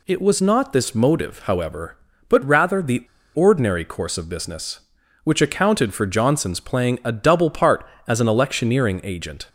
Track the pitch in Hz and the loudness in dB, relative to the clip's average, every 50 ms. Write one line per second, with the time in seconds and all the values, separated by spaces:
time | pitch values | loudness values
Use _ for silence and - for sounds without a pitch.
0 | _ - 185 165 185 202 196 - 190 196 214 240 180 - - 131 120 - - 110 | _ -4 -4 0 0 0 2 2 2 2 2 0 0 0 0 0 0 0 -2 2
1 | 117 139 165 151 76 - - - - - 98 90 82 78 - 80 82 - - _ | 2 2 2 0 -4 -10 -12 -10 -4 -2 -2 -2 -2 -6 -8 -12 -14 -14 -16 _
2 | _ _ _ _ _ _ - 247 139 135 147 147 170 175 202 196 175 131 123 120 | _ _ _ _ _ _ 2 2 4 4 4 4 4 2 0 -2 0 -2 -2 -2
3 | - _ _ _ _ _ _ 147 175 202 214 160 123 104 92 85 80 - - - | -4 _ _ _ _ _ _ 4 4 4 6 4 2 0 0 -2 -4 -6 -6 -6
4 | 90 85 - - 82 82 87 80 - - 82 78 - - - - _ _ _ _ | -6 -6 -6 -8 -8 -8 -10 -10 -8 -10 -10 -10 -10 -12 -12 -14 _ _ _ _
5 | _ _ _ _ _ 156 151 - 156 143 - - 185 208 220 - 131 101 - - | _ _ _ _ _ -2 2 2 2 0 2 0 0 2 2 2 0 -2 0 -4
6 | 110 95 90 107 113 135 151 143 - 95 85 - _ - - 127 123 123 123 - | -4 -2 0 0 2 2 0 0 -2 -6 -6 -8 _ -4 -4 -2 0 0 -2 -2
7 | - 120 117 107 - 151 170 170 175 156 - - 170 156 107 - - - - _ | -4 -6 -6 0 2 2 4 4 2 -2 0 2 2 2 2 0 -2 -18 -20 _
8 | _ - 117 110 120 113 107 117 135 139 - - 131 113 120 139 131 104 92 90 | _ -4 0 0 2 2 2 2 0 0 -2 -4 -2 0 0 0 0 0 -2 -4
9 | - 101 92 87 76 80 73 76 - _ | -6 -8 -8 -8 -10 -12 -14 -14 -16 _